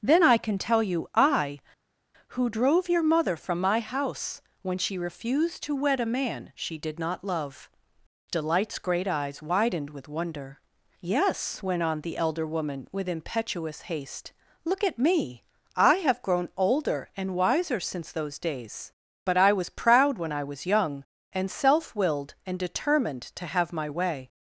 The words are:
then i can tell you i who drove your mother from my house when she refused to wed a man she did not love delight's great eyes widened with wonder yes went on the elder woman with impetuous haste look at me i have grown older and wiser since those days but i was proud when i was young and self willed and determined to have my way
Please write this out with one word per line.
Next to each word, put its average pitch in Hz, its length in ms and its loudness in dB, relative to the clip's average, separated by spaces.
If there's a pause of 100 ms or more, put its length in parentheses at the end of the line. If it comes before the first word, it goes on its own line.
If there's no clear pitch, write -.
then 311 200 6
i 254 140 6
can 214 200 -2
tell 226 240 2
you 175 320 -2
i 202 460 2 (720)
who 247 200 0
drove 269 400 2
your 349 140 4
mother 311 320 4
from 170 240 -2
my 196 200 2
house 233 600 -6 (220)
when 185 140 -2
she 185 200 -4
refused 254 680 -2
to 294 120 -2
wed 269 240 0
a 233 60 0
man 226 500 -4
she 160 240 -8
did 156 180 -6
not 165 260 -4
love 160 460 -4 (640)
delight's 165 480 0
great 180 260 0
eyes 147 340 -2
widened 175 500 0
with 147 180 -14
wonder 147 520 -6 (400)
yes 247 640 -2
went 180 200 0
on 160 180 0
the 160 160 -6
elder 160 300 0
woman 156 440 -4
with 190 180 -4
impetuous 165 760 -4
haste - 500 -8 (320)
look 359 180 0
at - 160 0
me 240 460 0 (320)
i 233 200 6
have 320 260 2
grown 180 340 0
older 196 640 0
and 190 180 -2
wiser 233 440 2
since - 300 -6
those 151 280 -4
days - 540 -6 (340)
but 180 100 2
i 196 160 8
was 190 160 0
proud 247 500 4
when 160 140 -4
i 147 120 -2
was 143 220 -8
young 170 380 0 (300)
and 190 160 -2
self 294 440 2
willed 151 400 0 (120)
and 185 120 -4
determined 185 640 0 (120)
to 175 100 -8
have 170 280 0
my 151 160 -4
way 147 400 -4 (180)